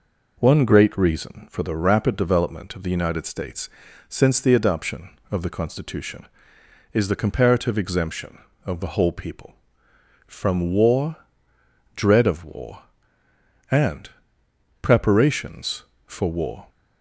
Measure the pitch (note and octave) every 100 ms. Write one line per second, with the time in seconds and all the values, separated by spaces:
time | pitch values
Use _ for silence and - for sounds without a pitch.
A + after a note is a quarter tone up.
0 | _ _ _ _ A#2+ D3+ A#2 G#2 G#2 -
1 | F2+ D#2+ - - - - F2 D#2+ F2+ G#2+
2 | B2+ G2 F2 F2+ E2 D#2+ - F#2 F#2 F2+
3 | E2+ D#2+ - - C#2 - - - - -
4 | _ - C3+ C3 C3 B2 G#2+ D#2+ - -
5 | F2 _ _ G2 E2+ - E2 - F2+ D#2
6 | - - - _ _ _ _ _ _ A2
7 | G2 G2 G#2 - B2 B2 - G#2+ F2 F2
8 | D#2+ - - - _ _ - F2+ F#2 -
9 | F2 - E2+ - - _ _ _ _ _
10 | _ _ _ - G2+ F2+ F2 G2 A2+ B2+
11 | D3+ D#3+ _ _ _ _ _ _ _ -
12 | G2+ A2 A2 D#2+ D#2+ - A#1 - _ _
13 | _ _ _ _ _ _ _ C3+ C3+ D2
14 | - _ _ _ _ _ _ _ - A#2
15 | - G2+ D3 - - - - - _ _
16 | _ - F#2 E2+ C#2+ A1+ - _ _ _